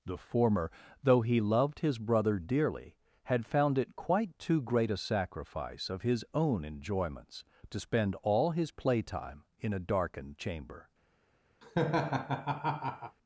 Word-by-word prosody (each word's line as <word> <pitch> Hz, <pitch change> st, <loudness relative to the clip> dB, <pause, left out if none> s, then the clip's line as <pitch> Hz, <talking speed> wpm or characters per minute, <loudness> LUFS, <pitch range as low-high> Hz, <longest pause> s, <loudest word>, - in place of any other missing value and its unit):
The 90 Hz, 0 st, -7 dB
former, 105 Hz, -9 st, +2 dB, 0.3 s
though 125 Hz, -2 st, +8 dB
he 120 Hz, +1 st, +3 dB
loved 115 Hz, +7 st, +2 dB
his 150 Hz, -8 st, 0 dB
brother 110 Hz, -2 st, +2 dB
dearly, 135 Hz, -, -1 dB, 0.3 s
had 125 Hz, -3 st, +1 dB
found 145 Hz, +1 st, +3 dB
it 130 Hz, -, 0 dB
quite 180 Hz, 0 st, 0 dB
too 165 Hz, -2 st, +2 dB
great 115 Hz, -2 st, +2 dB
a 105 Hz, -, 0 dB
sacrifice 90 Hz, -, -4 dB
of 95 Hz, 0 st, -6 dB
his 120 Hz, -2 st, +1 dB
own 145 Hz, -, +1 dB
enjoyments, 75 Hz, -2 st, -5 dB, 0.3 s
to -, -, -6 dB
spend 105 Hz, -5 st, 0 dB
all 110 Hz, +12 st, +3 dB
his 165 Hz, -2 st, -1 dB
playtime 110 Hz, -, -2 dB, 0.2 s
in 110 Hz, -2 st, -3 dB
a 95 Hz, -, -2 dB
darkened 70 Hz, -5 st, -2 dB
chamber. 75 Hz, -5 st, -9 dB
115 Hz, 130 wpm, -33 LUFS, 95-135 Hz, 0.3 s, though